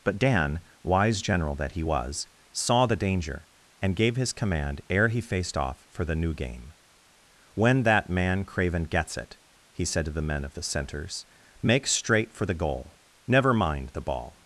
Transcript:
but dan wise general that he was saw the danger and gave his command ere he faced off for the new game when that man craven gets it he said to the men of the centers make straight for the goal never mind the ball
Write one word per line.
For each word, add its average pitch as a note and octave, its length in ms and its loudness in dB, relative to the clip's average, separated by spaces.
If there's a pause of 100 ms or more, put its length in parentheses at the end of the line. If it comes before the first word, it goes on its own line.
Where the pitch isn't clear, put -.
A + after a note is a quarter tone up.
but G2+ 140 0
dan E2+ 440 2 (220)
wise G2 380 2
general D#2+ 360 0
that C#2+ 160 -4
he D#2+ 120 -4
was D2 460 -2 (240)
saw B2 360 2
the A2 100 2
danger F2+ 500 -2 (340)
and F#2+ 140 0
gave A#2 220 2
his B2+ 160 -2
command D2 560 -2
ere G#2 200 4
he A#2 120 -2
faced F#2 360 -4
off C2+ 320 -4
for - 160 -6
the D#2+ 100 -2
new D#2+ 200 0
game B1 380 -10 (800)
when B2 300 4
that G#2+ 240 4
man F#2 360 2
craven F2 380 0
gets E2 340 -2
it - 200 -10 (360)
he F2+ 120 -4
said D#2+ 220 0
to D#2 40 -4
the D#2 100 -4
men D2 240 -2
of C#2 100 -12
the D2+ 80 -10
centers - 600 -8 (380)
make A#2+ 240 2
straight - 460 0
for - 120 -4
the F#2 100 -2
goal C#2+ 440 -4 (280)
never B2+ 260 4
mind D2+ 380 0
the D#2 100 -8
ball B1+ 340 -6 (120)